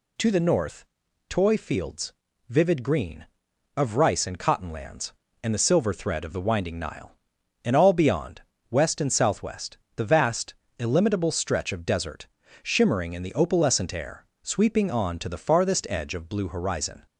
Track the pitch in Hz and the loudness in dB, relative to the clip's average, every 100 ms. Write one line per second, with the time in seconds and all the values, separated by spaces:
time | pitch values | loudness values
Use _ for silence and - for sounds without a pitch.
0 | _ - 226 190 170 113 76 - _ _ | _ -2 0 2 2 2 -2 -8 _ _
1 | _ _ _ - 196 220 - 117 73 - | _ _ _ 2 2 2 0 -4 -2 -8
2 | - _ _ _ _ 120 170 156 117 156 | -12 _ _ _ _ 0 2 0 0 -2
3 | 90 73 - _ _ _ _ - 127 107 | -2 -10 -20 _ _ _ _ -4 0 4
4 | 151 87 - 90 - 147 90 78 67 - | 2 2 -4 -2 0 0 -4 -10 -12 -12
5 | - _ _ _ 113 107 - 180 110 92 | -14 _ _ _ -4 0 4 4 2 -2
6 | 104 78 82 90 95 110 85 82 80 67 | -2 -4 -4 -4 0 0 -2 -6 -8 -10
7 | - _ _ _ _ _ 120 135 190 175 | -18 _ _ _ _ _ 0 6 6 6
8 | 147 87 64 - _ _ _ 123 156 - | 2 2 -6 -16 _ _ _ 0 2 0
9 | 143 - 120 95 76 - - - _ - | -2 2 0 0 -8 -10 -14 -16 _ -8
10 | 107 156 123 113 - - _ - 117 143 | 2 4 4 -2 -10 -14 _ -6 0 2
11 | 208 196 165 - - 107 - 92 87 95 | 2 2 0 -2 -2 -2 -2 -6 0 -2
12 | 80 67 - _ _ - - - 226 101 | -2 -10 -20 _ _ -14 -4 2 4 2
13 | 85 87 92 - 170 180 147 - 90 85 | -2 -6 -6 0 2 4 2 2 -2 -4
14 | 67 - _ _ - - 220 220 196 117 | -8 -12 _ _ -6 2 2 2 0 0
15 | 92 85 90 90 - 165 185 185 - 90 | -2 -2 -6 -6 2 2 4 -2 -2 -6
16 | 73 92 82 101 92 87 92 82 76 - | -4 -8 -6 -4 -4 -4 -4 -4 -6 -10
17 | _ | _